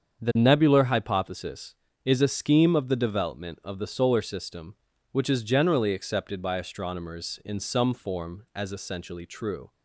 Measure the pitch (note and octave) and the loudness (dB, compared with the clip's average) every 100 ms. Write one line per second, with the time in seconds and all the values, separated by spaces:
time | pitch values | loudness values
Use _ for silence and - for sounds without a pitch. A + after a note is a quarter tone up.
0 | _ _ A2+ A#2 A#2+ D3 D#3 C#3 B2+ A#2+ | _ _ 0 6 6 6 6 6 4 0
1 | - G2 F#2+ - E2 C2+ - _ _ _ | 0 -2 -2 -8 -8 -10 -16 _ _ _
2 | B2+ C3 C3+ - - D3+ F3 E3 B2+ B2+ | 0 2 2 0 4 6 6 4 0 0
3 | A#2 G2+ E2+ C2 E2+ D2+ E2+ F#2+ G2+ - | 0 0 -4 -6 -12 -12 -12 -8 -8 0
4 | B2+ A#2 - G2 - E2+ E2 - _ _ | 2 2 0 -10 -10 -14 -16 -18 _ _
5 | _ C3+ C3+ C3 G#2+ C3 E3+ D3 G#2+ F#2+ | _ -4 0 -2 2 2 4 2 0 -2
6 | - G2+ - G2 F2+ F#2 F2 - F2+ F2+ | -4 -6 -4 -8 -4 -6 -6 -8 -6 -6
7 | E2+ E2+ - - - G#2 - B2 B2 B2 | -8 -10 -12 -12 -8 -8 -4 0 0 -2
8 | G#2 F2+ E2+ F#2 _ - G2+ G2 - F2+ | -6 -6 -8 -12 _ -10 -8 -10 -8 -10
9 | E2+ F2 E2+ - A2 E2 B1 _ | -8 -12 -12 -8 -6 -6 -10 _